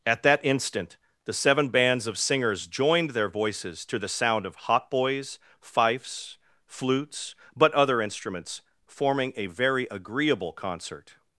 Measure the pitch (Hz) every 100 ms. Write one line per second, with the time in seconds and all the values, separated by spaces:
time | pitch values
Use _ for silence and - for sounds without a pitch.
0 | - 117 143 143 143 135 - 104 90 -
1 | _ _ - 104 143 139 139 127 127 123
2 | 113 95 - 139 120 92 85 - 139 170
3 | 160 117 104 104 107 98 92 80 - 117
4 | 95 - 117 110 95 - - 117 - 131
5 | 131 135 135 - _ _ - - 113 127
6 | - - - - _ _ _ - 131 131
7 | 147 - - - - 123 156 143 139 120
8 | 107 - 110 90 82 - _ _ _ -
9 | 139 139 131 117 98 90 131 131 123 104
10 | 92 123 151 110 87 - 98 85 - 76
11 | - - _